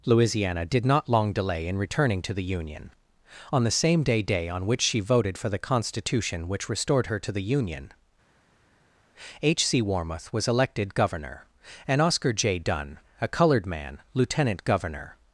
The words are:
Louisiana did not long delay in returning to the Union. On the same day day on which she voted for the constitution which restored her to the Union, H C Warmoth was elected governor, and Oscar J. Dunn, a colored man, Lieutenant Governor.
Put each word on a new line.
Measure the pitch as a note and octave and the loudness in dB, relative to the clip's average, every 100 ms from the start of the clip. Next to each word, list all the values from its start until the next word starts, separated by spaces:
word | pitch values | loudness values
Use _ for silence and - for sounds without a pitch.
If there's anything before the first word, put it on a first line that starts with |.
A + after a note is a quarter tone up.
Louisiana | - A#2 A2+ A2 G2 F2 | 6 4 4 2 0 -2
did | E2+ B2+ | 0 0
not | A#2+ D3 - | 2 2 4
long | A#2 G#2+ | 2 2
delay | G2+ F#2+ E2 E2+ | 0 -2 -2 -2
in | G2 | -2
returning | G2+ - C#3 F#2+ | -2 0 0 0
to | - | -4
the | G2 | -6
Union. | F#2 F#2 D#2 D2+ - _ _ _ _ - - | -4 -4 -6 -12 -16 _ _ _ _ -20 -2
On | C#3 | 2
the | A#2 | 2
same | - D#3+ E3+ | 2 2 2
day | C3 A2+ | 2 0
day | G2+ F#2+ E2+ | 2 -2 -2
on | F2+ F#2+ | -4 -2
which | B2+ | 0
she | - A#2+ | 0 0
voted | G2 B2 G2 F2 | 2 2 2 -2
for | G#2+ | -4
the | G2 | -4
constitution | - B2 A2 - - B2 - F2 E2+ | 0 -2 0 -6 -2 -2 -2 -6 -4
which | G2 - | -6 -4
restored | A2 - C#3 - | -4 2 2 2
her | G#2 | -4
to | - | -4
the | G2+ | -4
Union, | F#2+ C#3+ G2+ C#2+ B1+ - _ _ _ _ _ _ _ _ _ _ _ - - - | 0 0 0 -6 -12 -20 _ _ _ _ _ _ _ _ _ _ _ -20 -20 -2
H | D#3 E3+ - | 0 2 2
C | C3+ | 2
Warmoth | G2+ F#2+ E2 E2 - | 2 0 -2 -8 -4
was | A2 A2+ | -2 0
elected | A#2+ C3 - G2+ | 2 0 0 -4
governor, | - G#2 E2 C#2 - - _ - - | 0 0 0 -10 -14 -20 _ -20 -14
and | - C#3 | 0 2
Oscar | E3 - C#3+ | 2 2 0
J. | G#2+ A#2 F2+ | 0 0 0
Dunn, | D#2+ D#2+ C#2+ D2 _ _ | -2 -2 -4 -14 _ _
a | A#2 | -6
colored | - E3 B2+ F#2 | 2 4 4 0
man, | D#2+ C#2+ C#2 _ | -8 -10 -14 _
Lieutenant | B2+ B2 - C3+ F2+ | -2 0 2 0 0
Governor. | - G2+ F#2 D2 - - _ | 0 0 0 -8 -14 -20 _